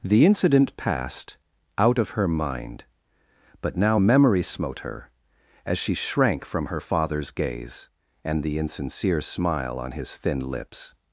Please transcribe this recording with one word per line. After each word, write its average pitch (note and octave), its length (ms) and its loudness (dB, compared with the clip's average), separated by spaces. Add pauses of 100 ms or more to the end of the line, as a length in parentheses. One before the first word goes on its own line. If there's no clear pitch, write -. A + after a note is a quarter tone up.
The G#2+ 220 6
incident C#3+ 520 4
passed - 600 -6 (400)
out A2+ 220 4
of G#2+ 120 -2
her G2+ 160 0
mind. C2 580 -4 (760)
But C#2+ 160 -4
now G#2+ 220 2
memory A2 460 6
smote - 380 -6
her, A1+ 300 -10 (560)
as F#2 100 0
she - 180 -2
shrank A2 500 0
from D#2+ 220 -4
her D#2+ 140 -6
father's D2+ 500 -2
gaze A#1+ 580 -6 (340)
and D#2 220 -2
the D#2 140 -2
insincere D#2 600 -2
smile C#2+ 580 -4
on B1+ 140 -8
his C#2 240 -8
thin C2+ 320 -2
lips. - 460 -10 (180)